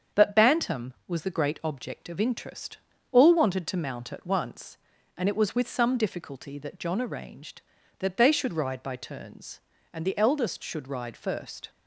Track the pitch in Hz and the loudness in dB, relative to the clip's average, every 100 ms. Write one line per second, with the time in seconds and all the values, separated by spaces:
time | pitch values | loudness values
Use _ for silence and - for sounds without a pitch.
0 | _ - 202 196 226 330 - 131 123 - | _ 4 6 6 6 4 0 -4 -6 -12
1 | - 170 196 165 147 - 160 139 - 123 | -6 -4 -2 0 -2 0 -6 -6 -10 -12
2 | - 165 233 233 - - - - _ _ | -10 -2 -2 -2 -8 -12 -16 -18 _ _
3 | _ 247 311 339 226 185 165 185 143 120 | _ 8 8 8 4 2 -2 -4 -4 -6
4 | 123 - 170 185 120 - - - _ _ | -8 -10 -2 -2 -2 -10 -18 -20 _ _
5 | _ - 185 214 208 247 247 - 240 254 | _ -2 -2 2 0 0 -2 0 0 2
6 | 214 175 - 139 - 143 143 - 170 196 | 0 -2 -10 -12 -10 -10 -10 -8 -4 -2
7 | 247 135 123 131 - - _ _ _ _ | -4 -6 -10 -14 -16 -18 _ _ _ _
8 | 190 180 247 302 254 160 131 131 135 127 | -4 4 4 4 0 0 -2 -4 -6 -8
9 | - 135 110 - - - _ _ _ 160 | -8 -10 -12 -14 -16 -18 _ _ _ -4
10 | 165 185 220 294 220 - - 156 131 131 | -4 2 2 2 -2 -4 -8 -8 -6 -6
11 | 120 - - 143 - - - _ | -6 -6 -6 -6 -8 -16 -16 _